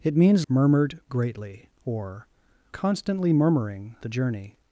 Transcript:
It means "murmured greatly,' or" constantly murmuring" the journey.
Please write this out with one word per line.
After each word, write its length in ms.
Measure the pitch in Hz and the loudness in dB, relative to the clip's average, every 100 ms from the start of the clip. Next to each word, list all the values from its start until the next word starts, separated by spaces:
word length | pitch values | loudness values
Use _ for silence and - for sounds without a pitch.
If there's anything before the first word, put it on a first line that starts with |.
It 140 | 160 151 | 0 4
means 300 | 180 202 151 | 6 4 2
"murmured 540 | 131 143 143 147 - _ | 2 4 4 2 -4 _
greatly,' 580 | 123 120 110 104 98 _ _ | -4 -4 -6 -14 -16 _ _
or" 420 | - 113 95 98 - _ _ _ _ | -8 -8 -8 -14 -18 _ _ _ _
constantly 640 | - 196 202 - 190 175 | -6 -4 -2 -4 -2 0
murmuring" 640 | 151 156 156 107 98 104 117 | 2 2 2 -2 -10 -16 -14
the 60 | 117 | -8
journey. 460 | 117 127 107 98 _ _ | -4 -4 -4 -12 _ _